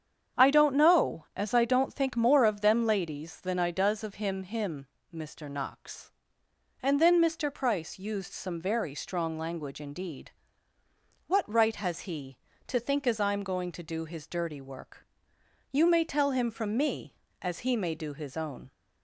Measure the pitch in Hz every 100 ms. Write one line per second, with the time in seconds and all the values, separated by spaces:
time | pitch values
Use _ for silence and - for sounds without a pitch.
0 | _ _ _ - 269 294 294 285 311 349
1 | 143 160 - - 208 240 233 254 262 -
2 | 269 240 233 285 226 202 208 233 226 208
3 | 160 143 160 - 185 180 175 175 202 214
4 | 214 196 208 190 185 220 202 147 139 _
5 | _ 165 151 - 147 143 117 - - -
6 | - _ _ _ _ _ _ _ 262 285
7 | 339 349 330 330 294 - 254 190 160 -
8 | 196 208 185 - 190 170 180 233 165 143
9 | - 180 165 160 160 170 143 139 143 147
10 | 185 135 131 _ _ _ _ _ _ _
11 | _ _ _ 370 - 220 226 - 190 165
12 | - 160 135 - _ _ - 247 240 277
13 | 269 220 202 202 196 185 180 170 160 160
14 | 160 165 - 175 170 147 135 135 139 -
15 | _ _ _ _ _ _ _ 269 339 339
16 | 330 294 285 254 240 - 208 220 294 147
17 | - _ _ _ 180 170 254 240 180 156
18 | 151 139 143 160 156 127 127 _ _ _